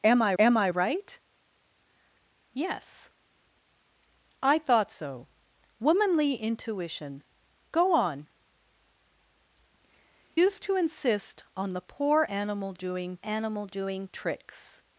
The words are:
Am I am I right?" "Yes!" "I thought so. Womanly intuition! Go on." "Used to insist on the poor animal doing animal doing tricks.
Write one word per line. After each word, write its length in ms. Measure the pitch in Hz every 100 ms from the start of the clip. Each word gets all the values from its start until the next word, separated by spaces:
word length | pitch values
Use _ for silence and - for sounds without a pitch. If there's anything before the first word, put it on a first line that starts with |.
Am 160 | 214 240
I 140 | 214 185
am 160 | 226
I 140 | 233 196
right?" 500 | 180 196 349 - - _ _ _ _ _ _ _ _ _ _ _ _ _
"Yes!" 580 | 247 339 - - - - _ _ _ _ _ _ _ _ _ _ _ _ _
"I 160 | 262 311
thought 340 | - 233 196
so. 380 | - 147 127 151 _ _ _ _ _
Womanly 540 | 254 359 415 330 294 269
intuition! 880 | 220 226 - 202 170 - 143 139 _ _ _ _ _
Go 220 | 320 370
on." 340 | 320 185 139 151 _ _ _ _ _ _ _ _ _ _ _ _ _ _ _ _ _ _ _ _ -
"Used 220 | 370 -
to 160 | - 381
insist 680 | 330 - 269 208 - - - -
on 160 | 196
the 80 | 180
poor 440 | - - 285 302 294
animal 440 | 202 208 202 196
doing 460 | 185 185 180 180 180
animal 420 | 214 214 220 214
doing 440 | 202 196 196 190 190
tricks. 720 | - 175 - - - - - _